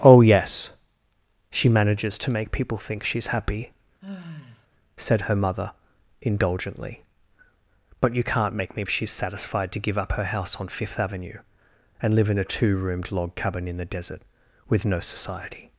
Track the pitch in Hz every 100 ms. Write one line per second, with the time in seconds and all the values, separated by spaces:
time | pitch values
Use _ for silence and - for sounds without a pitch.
0 | 139 127 110 98 - - - - _ _
1 | _ _ _ _ _ - 127 110 104 104
2 | 110 - - 113 110 - 131 107 - 104
3 | - 120 - 117 - 107 120 _ _ _
4 | 190 190 170 151 123 117 _ _ _ -
5 | - 110 - 101 98 92 95 - _ _
6 | _ _ 117 101 92 92 101 - - -
7 | _ _ _ _ _ _ _ _ _ -
8 | 123 120 113 123 107 107 92 - 101 -
9 | 110 - 92 98 - 107 95 107 104 98
10 | 95 - 95 107 95 - 92 - 107 -
11 | 98 95 90 - _ _ _ _ _ _
12 | 113 110 107 101 95 - 110 95 95 90
13 | 90 95 87 - 101 92 90 90 87 90
14 | 85 - _ _ _ _ - 107 104 87
15 | - - - 92 - - -